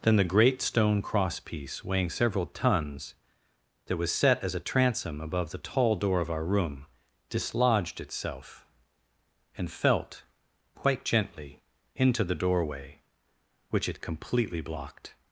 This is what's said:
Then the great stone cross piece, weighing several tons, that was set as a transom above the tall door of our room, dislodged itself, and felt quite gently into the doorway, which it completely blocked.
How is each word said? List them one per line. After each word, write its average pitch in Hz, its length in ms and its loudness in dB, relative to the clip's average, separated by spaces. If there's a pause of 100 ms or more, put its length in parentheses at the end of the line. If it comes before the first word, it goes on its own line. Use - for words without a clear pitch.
Then 110 140 4
the 92 180 4
great 120 300 4
stone 104 400 2
cross 98 380 0
piece, - 440 -10
weighing 95 240 0
several 101 380 0
tons, 76 680 -2 (720)
that 92 120 0
was 85 160 0
set 131 280 4
as 90 120 -2
a 87 60 -2
transom 117 600 0
above 82 300 -2
the - 80 -8
tall 117 380 2
door 92 240 2
of 82 100 -2
our 80 140 -2
room, 82 420 0 (440)
dislodged 113 680 0
itself, - 680 -10 (880)
and 85 160 -4
felt - 520 0 (500)
quite - 320 -2
gently 78 560 -2 (340)
into 131 260 4
the 87 120 0
doorway, 78 680 -2 (680)
which - 180 0
it 87 120 -6
completely 90 600 -2
blocked. 76 540 -10 (180)